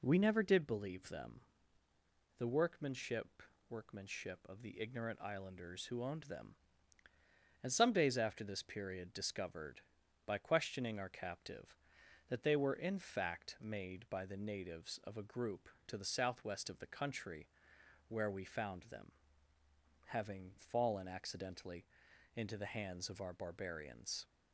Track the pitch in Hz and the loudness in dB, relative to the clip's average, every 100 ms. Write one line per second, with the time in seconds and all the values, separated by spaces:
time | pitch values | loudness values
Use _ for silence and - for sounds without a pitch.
0 | 123 175 214 220 196 190 147 107 101 90 | 8 8 10 6 8 6 6 0 0 -4
1 | - 78 58 58 - _ _ _ _ _ | -6 -6 -6 -10 -18 _ _ _ _ _
2 | _ _ _ - 120 139 170 - 143 127 | _ _ _ -2 2 4 4 2 -2 -2
3 | - 113 - - - _ _ 113 - 104 | 0 -2 -2 -14 -20 _ _ -8 -6 -10
4 | 101 - 104 90 - 101 120 - 110 123 | -6 -6 -6 -8 -10 -10 -8 -4 -4 -2
5 | 113 107 101 101 95 95 87 90 - 120 | -4 -2 -4 -4 -6 -8 -8 -8 -4 -2
6 | 127 156 143 76 53 - _ _ _ - | -2 -4 -6 -8 -8 -18 _ _ _ -20
7 | - _ - - - - 131 - 233 202 | -20 _ -20 -20 -20 -8 -2 6 8 10
8 | 147 120 110 - 104 98 - 104 95 92 | 6 6 2 0 -4 -4 -4 -6 -4 -4
9 | 90 98 92 - 92 82 76 65 - _ | -6 -4 -4 -2 -4 -4 -8 -10 -20 _
10 | _ _ - 101 - 160 - - 120 107 | _ _ -2 -2 4 4 4 -2 -2 -2
11 | 95 - 92 87 - - - - - - | -6 -4 -6 -6 -8 -10 -12 -20 -20 -20
12 | - - - 123 151 147 139 - 175 196 | -20 -20 -4 0 4 6 6 2 0 -2
13 | - - 87 85 - - 107 104 92 92 | -2 0 0 -2 -10 -10 -4 -4 -4 -8
14 | - 95 95 98 104 101 87 82 - - | -6 -4 -4 -4 -2 -2 -4 -8 -8 -10
15 | - 110 104 123 117 90 - - - 107 | -8 -8 -6 -2 -2 -2 -10 -20 -10 -6
16 | 95 - 127 120 107 98 - 95 - - | -2 2 2 0 -4 -4 -6 -8 -12 -4
17 | 143 131 - 78 - _ - - - - | -2 -2 -6 -10 -12 _ -20 -20 -20 -20
18 | _ 113 107 98 95 - 104 92 - 55 | _ 0 2 0 -4 -2 -2 -4 -8 -12
19 | 50 - - - _ _ _ - _ _ | -12 -20 -20 -20 _ _ _ -20 _ _
20 | - 117 104 95 92 - - 120 120 101 | -2 -2 -2 -6 -10 -14 0 4 4 2
21 | 92 92 - 95 92 85 95 87 - - | -2 -6 -6 -6 -6 -6 -8 -10 -12 -20
22 | - - - - 107 107 101 110 98 90 | -20 -20 -10 -6 -4 -4 -4 -2 -4 -4
23 | - 95 92 87 87 90 95 80 73 58 | -6 -4 -6 -4 -8 -4 -4 -4 -8 -10
24 | - - - _ _ | -8 -8 -8 _ _